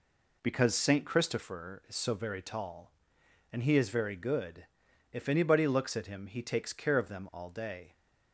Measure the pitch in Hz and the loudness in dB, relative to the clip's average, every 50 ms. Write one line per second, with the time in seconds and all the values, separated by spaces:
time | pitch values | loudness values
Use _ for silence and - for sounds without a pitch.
0 | _ _ _ _ _ _ _ _ - 117 - - 123 117 - - - - 143 143 | _ _ _ _ _ _ _ _ -4 -2 4 6 4 6 6 2 4 4 4 4
1 | - - - 127 - - - 113 - - 98 85 82 90 98 - _ - 101 - | 2 2 2 2 2 2 -2 -6 -6 -6 -12 -10 -10 -12 -12 -14 _ -12 -8 -4
2 | - 127 113 92 113 107 101 95 98 - - 113 101 90 85 87 87 _ _ _ | -2 -2 -2 -2 -2 -4 -4 -6 -8 -6 -6 -6 -6 -6 -10 -14 -18 _ _ _
3 | _ _ _ _ _ _ _ _ _ _ - 120 120 143 151 143 123 98 117 117 | _ _ _ _ _ _ _ _ _ _ -6 -2 2 4 6 6 4 4 0 0
4 | 107 104 101 90 85 120 147 135 95 85 82 87 - _ _ _ _ _ _ _ | 0 0 -6 -6 -2 -2 -2 -2 -2 -6 -12 -16 -20 _ _ _ _ _ _ _
5 | _ _ - 120 - - 143 165 170 151 160 156 156 143 127 131 131 - - 113 | _ _ -10 -6 -2 2 2 2 6 6 6 6 6 4 4 2 0 0 -6 -6
6 | - 101 101 95 101 95 98 120 117 - - 117 - - - - - 151 143 131 | -6 -6 -10 -10 -10 -8 -8 -10 -6 -2 -2 -2 -2 -4 -12 -4 -2 2 2 2
7 | 104 90 104 92 95 92 - 87 90 90 87 113 113 110 92 90 87 78 _ _ | 0 0 -8 -10 -10 -10 -10 -10 -12 -10 -8 -8 -8 -8 -8 -10 -14 -20 _ _
8 | _ _ _ _ _ _ | _ _ _ _ _ _